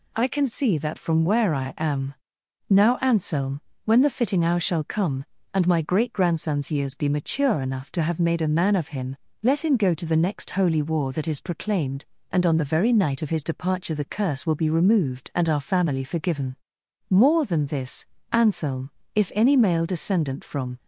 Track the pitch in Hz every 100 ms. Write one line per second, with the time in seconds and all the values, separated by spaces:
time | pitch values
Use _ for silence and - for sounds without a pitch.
0 | _ - 247 294 277 - 262 156 151 -
1 | - 160 165 226 208 143 131 - 160 139
2 | 135 - _ _ _ _ _ 196 214 247
3 | 269 220 - 147 135 139 - - - 226
4 | 277 - 226 180 170 175 - 170 147 -
5 | 180 135 - - _ 196 175 170 156 185
6 | 240 - 180 165 - 143 143 147 139 -
7 | 143 147 - - 277 165 131 131 135 -
8 | 160 170 170 165 156 156 190 202 151 135
9 | 127 135 - _ 233 285 320 262 190 165
10 | 160 160 175 - - 196 185 160 147 160
11 | 135 131 156 151 - 165 - 202 135 139
12 | - - _ 185 175 160 143 160 226 233
13 | 156 135 147 160 - 151 180 185 - 147
14 | 147 - 196 135 - 156 156 160 185 226
15 | 139 127 - 175 165 147 - 185 165 135
16 | 131 170 180 143 131 131 _ _ _ _
17 | _ 185 269 330 226 160 143 147 131 -
18 | - - _ 226 226 - 147 131 135 _
19 | - - 202 208 240 285 208 170 165 185
20 | - 185 143 131 - 143 127 127